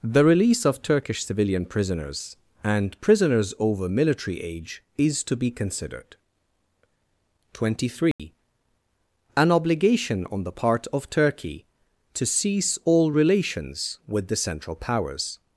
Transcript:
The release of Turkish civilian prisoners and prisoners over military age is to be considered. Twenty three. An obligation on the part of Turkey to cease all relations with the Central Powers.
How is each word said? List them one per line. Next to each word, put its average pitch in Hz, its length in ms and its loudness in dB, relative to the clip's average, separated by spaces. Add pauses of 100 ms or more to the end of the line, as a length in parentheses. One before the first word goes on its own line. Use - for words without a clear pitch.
The 123 220 4
release 190 400 4
of 139 160 2
Turkish 139 420 -2
civilian 95 440 0
prisoners 85 680 -4 (280)
and 104 380 -2
prisoners 147 580 4
over 104 280 0
military 107 540 -2
age 82 420 -10 (140)
is 147 280 0
to 135 100 -2
be 123 160 -2
considered. - 640 -8 (1400)
Twenty 117 400 -2
three. 156 400 -4 (1040)
An 160 140 4
obligation 165 800 2
on 98 120 -4
the 87 80 -6
part 117 440 0
of 139 160 -4
Turkey 139 560 -2 (480)
to - 100 -2
cease - 600 -2
all 165 260 4
relations 151 960 0
with 104 220 -2
the 107 80 -2
Central 82 400 -6
Powers. 80 640 -6 (160)